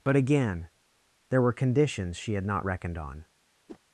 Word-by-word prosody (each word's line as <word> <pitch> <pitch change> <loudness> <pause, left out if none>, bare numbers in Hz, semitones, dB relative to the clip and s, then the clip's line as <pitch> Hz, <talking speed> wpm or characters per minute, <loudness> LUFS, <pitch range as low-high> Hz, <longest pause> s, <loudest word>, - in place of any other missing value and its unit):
But 135 0 +3
again 125 - +2 0.6
there 130 0 +4
were 125 -1 +4
conditions 125 -8 +1
she 110 - -5
had 100 -2 -3
not 100 -1 -2
reckoned 90 -2 -5
on. 75 0 -11
100 Hz, 155 wpm, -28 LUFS, 90-130 Hz, 0.6 s, there